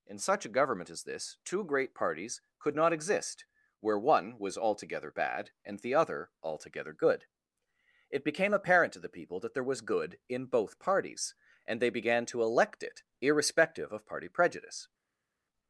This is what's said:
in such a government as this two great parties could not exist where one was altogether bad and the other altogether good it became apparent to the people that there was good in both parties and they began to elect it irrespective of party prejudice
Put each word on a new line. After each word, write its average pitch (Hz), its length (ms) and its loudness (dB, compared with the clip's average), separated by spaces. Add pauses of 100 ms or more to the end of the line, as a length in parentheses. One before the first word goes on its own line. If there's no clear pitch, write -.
in 101 120 -14
such 196 280 0
a 107 100 -10
government 117 340 2
as 82 140 -12
this - 400 -10
two 202 200 -2
great 139 300 0
parties 90 460 -2 (180)
could 143 180 -2
not 160 180 4
exist 160 540 -2 (340)
where 104 180 2
one 117 400 2
was 98 200 -4
altogether 82 520 -2
bad 76 420 -2 (120)
and 101 160 -10
the 120 140 -2
other 90 360 0 (120)
altogether 76 500 -8
good 135 340 2 (840)
it 135 140 -4
became 185 300 0
apparent 170 400 4
to 92 60 -16
the 85 100 -10
people 90 300 -8
that 113 140 -8
there 131 100 -2
was 131 160 -2
good 90 380 0 (100)
in 123 180 -4
both 113 320 0
parties 156 560 -2 (320)
and 110 140 -4
they 123 100 4
began 117 360 2
to 120 160 -2
elect 127 400 2
it - 220 -12 (160)
irrespective 147 720 2
of 107 140 -10
party 78 220 -8
prejudice - 600 0 (800)